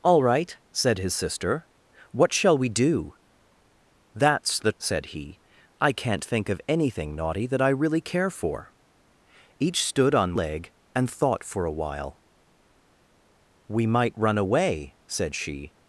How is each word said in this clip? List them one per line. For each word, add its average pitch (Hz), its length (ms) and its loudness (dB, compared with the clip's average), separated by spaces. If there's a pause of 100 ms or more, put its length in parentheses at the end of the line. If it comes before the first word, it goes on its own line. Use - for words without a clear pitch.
"All 165 200 6
right," 127 340 2 (140)
said 113 260 0
his 92 160 -2
sister. 95 540 -4 (440)
"What 139 200 4
shall 170 260 4
we 127 120 0
do?" 110 460 0 (960)
"That's 139 440 2
the," 107 200 2
said - 280 -4
he. 76 340 -12 (400)
"I 143 120 2
can't 107 320 -2
think 110 240 -2
of 95 180 -2
anything 127 480 -2
naughty 82 320 -2
that 127 140 -2
I 131 80 4
really 151 320 0
care 185 300 -2
for." - 420 -6 (840)
Each 175 240 0
stood 139 320 2
on 92 240 2
leg 80 380 -4 (220)
and 127 160 0
thought - 340 0
for 92 200 -4
a 80 80 -2
while. 71 500 -6 (1500)
"We 113 160 0
might 117 320 2
run 107 220 2
away," 98 580 0 (100)
said 78 280 -4
she. 73 400 -10 (140)